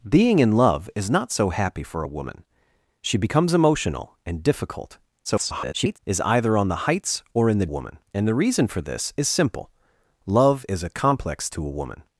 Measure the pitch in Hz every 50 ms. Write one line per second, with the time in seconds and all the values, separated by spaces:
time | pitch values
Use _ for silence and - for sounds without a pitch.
0 | - 101 113 175 226 240 220 165 127 110 107 113 127 113 76 73 80 - - 107
1 | 98 98 131 190 226 - - - 107 95 87 - 98 92 _ 80 71 - - 82
2 | 76 69 71 73 67 64 - - - _ _ _ _ _ _ _ _ _ _ _
3 | - - - 104 101 - - 151 175 170 170 170 156 151 156 - - 87 71 60
4 | - - _ _ _ 85 85 80 85 147 143 - - - - - - - - _
5 | _ _ _ _ _ - - 101 - - - - - - - - - 196 - _
6 | _ - 98 - - 101 113 123 117 113 110 104 101 95 87 - - - 160 202
7 | - - - - _ _ _ 120 113 113 107 101 95 78 71 69 62 57 - -
8 | _ _ - 101 107 110 110 127 185 254 247 - 135 101 - 92 73 69 62 58
9 | - - - - 147 - - - 170 117 - - - _ _ _ _ _ _ _
10 | _ _ _ _ _ 95 98 117 135 139 139 135 127 - 98 85 90 82 _ -
11 | - 139 139 - - - 73 - - - - 85 78 71 69 73 69 62 - -
12 | - _ _